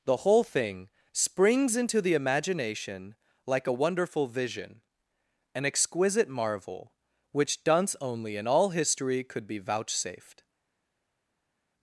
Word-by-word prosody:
The 130 - +2
whole 210 - +5
thing 95 - -4 0.2
springs 230 +6 +3
into 230 -3 +1
the 180 -3 +2
imagination 130 - -2 0.3
like 130 0 -1
a 130 - +2
wonderful 155 0 -1
vision, 115 -3 -7 0.7
an 130 +3 -4
exquisite 195 - +2
marvel 110 -6 -6 0.4
which 145 +1 0
dunce 170 +5 +3
only 115 -5 -6
in 105 +3 -6
all 200 +10 +4
history 135 -6 0
could 115 -3 -10
be 105 +1 -8
vouchsafed. 105 +4 -5
135 Hz, 115 wpm, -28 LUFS, 110-180 Hz, 0.7 s, whole